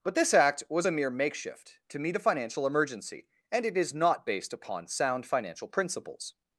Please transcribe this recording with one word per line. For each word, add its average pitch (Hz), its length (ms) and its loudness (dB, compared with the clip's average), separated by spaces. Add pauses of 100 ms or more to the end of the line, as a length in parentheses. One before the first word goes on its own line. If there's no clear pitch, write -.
But - 120 -2
this 330 180 4
act 143 340 6
was 170 200 0
a 180 60 4
mere 147 180 0
makeshift - 680 -6 (100)
to 143 100 -8
meet 170 160 -2
a 196 40 -2
financial 143 460 0
emergency, 139 640 -2 (240)
and 233 140 0
it 190 100 -2
is 160 180 0
not 160 320 2
based 101 280 -2
upon 90 340 -8
sound 127 380 -2
financial 107 420 -4
principles. - 680 -6 (220)